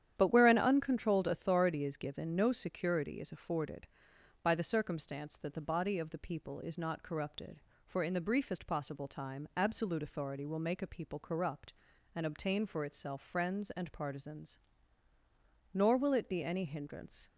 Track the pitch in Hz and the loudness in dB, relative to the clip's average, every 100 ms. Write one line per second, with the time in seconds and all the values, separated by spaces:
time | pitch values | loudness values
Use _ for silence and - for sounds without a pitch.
0 | _ - 190 240 240 233 - 277 262 247 | _ 4 8 10 10 8 6 4 4 0
1 | 226 196 175 - - 180 180 151 143 139 | 4 2 2 0 2 4 4 2 -4 -4
2 | 135 143 160 170 226 247 175 - 180 170 | -6 -4 -2 2 2 2 -4 -2 0 0
3 | 147 - - 160 - 170 151 - - _ | -2 -6 -10 -12 -4 -2 -2 -8 -14 _
4 | - - - _ 170 170 165 226 214 165 | -20 -20 -20 _ 0 0 2 0 0 -6
5 | - 143 151 - 147 160 147 165 185 190 | -6 -8 -8 -8 -8 -6 -2 -2 0 -2
6 | 160 156 - 160 - 143 165 160 160 160 | -4 -8 -8 -8 -8 -8 -8 -6 -4 -6
7 | - 160 143 - - 151 _ _ _ 185 | -6 -4 -4 -8 -14 -16 _ _ _ -2
8 | 165 185 165 254 - 180 - 156 143 143 | 0 0 2 0 0 -6 -2 -4 -4 -8
9 | 139 - 135 135 151 - 202 - 208 165 | -8 -6 -8 -8 -8 -2 0 0 -2 -2
10 | 147 - 139 139 147 160 165 180 190 - | -4 -4 -6 -4 -6 -4 -2 -4 -6 -10
11 | 156 147 - 165 175 135 - - _ _ | -8 -10 -4 -2 -2 -4 -14 -20 _ _
12 | _ 165 160 151 190 196 214 160 147 - | _ -4 -4 -2 0 0 0 -2 -4 -6
13 | 143 139 - 180 175 196 202 - 180 - | -8 -8 -4 -2 0 -2 -4 -6 -8 -4
14 | 143 139 147 151 156 - _ _ _ _ | -6 -4 -10 -10 -12 -16 _ _ _ _
15 | _ _ _ _ _ _ _ 185 208 254 | _ _ _ _ _ _ _ 4 4 6
16 | 285 262 - 180 147 185 170 151 143 - | 4 2 2 -2 0 -2 -2 -6 -8 -10
17 | - - - | -10 -12 -14